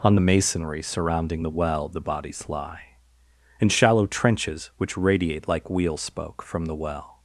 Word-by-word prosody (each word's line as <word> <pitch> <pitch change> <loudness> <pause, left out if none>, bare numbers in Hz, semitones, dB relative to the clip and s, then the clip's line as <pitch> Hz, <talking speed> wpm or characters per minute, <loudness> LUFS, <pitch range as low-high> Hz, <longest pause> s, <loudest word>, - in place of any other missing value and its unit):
On 105 -1 +7
the 100 - +6
masonry 90 -5 +3
surrounding 80 0 -2
the 80 - -2
well 80 -2 -1
the - - -8
bodies - - -6
lie, 75 -1 -7 0.8
in 105 - +5
shallow 110 +1 +6
trenches 100 -8 0
which - - -3
radiate 90 -4 +1
like - - -2
wheel 90 -4 0
spoke - - -8
from 85 -1 -5
the 80 - -5
well. 75 -2 -8
85 Hz, 165 wpm, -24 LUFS, 80-95 Hz, 0.8 s, On